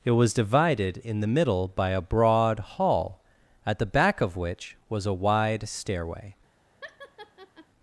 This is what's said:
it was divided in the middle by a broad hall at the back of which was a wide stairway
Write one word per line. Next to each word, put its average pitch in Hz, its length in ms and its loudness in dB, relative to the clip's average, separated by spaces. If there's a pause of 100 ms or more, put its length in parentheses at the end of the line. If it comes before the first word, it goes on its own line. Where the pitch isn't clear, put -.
it 123 80 0
was 117 220 4
divided 113 640 2
in 107 240 -4
the 107 60 0
middle 110 400 2
by 95 240 -2
a 95 100 0
broad 113 580 2
hall 147 600 -2 (480)
at 107 140 -2
the 110 80 -2
back 160 340 0
of 92 160 -2
which 87 400 -6 (140)
was 104 160 -4
a 101 80 0
wide 107 560 0
stairway 95 640 -8 (1500)